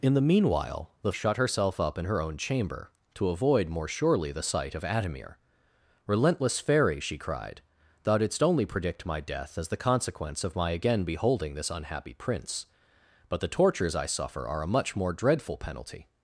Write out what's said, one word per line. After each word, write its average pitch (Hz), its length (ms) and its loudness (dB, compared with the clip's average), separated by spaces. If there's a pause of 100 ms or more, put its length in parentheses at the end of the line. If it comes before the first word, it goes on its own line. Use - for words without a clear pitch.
In 135 140 6
the 135 60 6
meanwhile, 139 680 2 (140)
the 104 100 2
shut 107 220 0
herself 107 420 0
up 82 200 0
in 87 80 -4
her 98 140 0
own 78 160 -4
chamber, 107 540 -4 (240)
to 98 140 0
avoid 98 400 2
more 80 180 -4
surely 101 460 0
the 78 100 -6
sight 69 320 -2
of 80 80 -4
Atimir. 82 560 -4 (720)
"Relentless 123 500 2
Fairy," 127 400 2
she - 180 -6
cried, 58 460 -6 (400)
"thou 107 160 4
didst 107 240 2
only 151 240 4
predict 87 400 -4
my 78 140 -2
death 69 360 -8
as 82 120 -6
the - 160 -4
consequence 120 580 0
of 90 140 -4
my 85 160 2
again 98 320 2
beholding 82 500 0
this 76 160 -6
unhappy 78 440 -8
Prince; - 520 -6 (600)
but 87 120 -2
the 92 60 0
tortures 87 480 2
I 73 120 0
suffer 67 420 -4
are 76 140 -2
a 87 120 -2
much - 220 0
more 92 160 0
dreadful 120 460 0
penalty." - 500 -10 (160)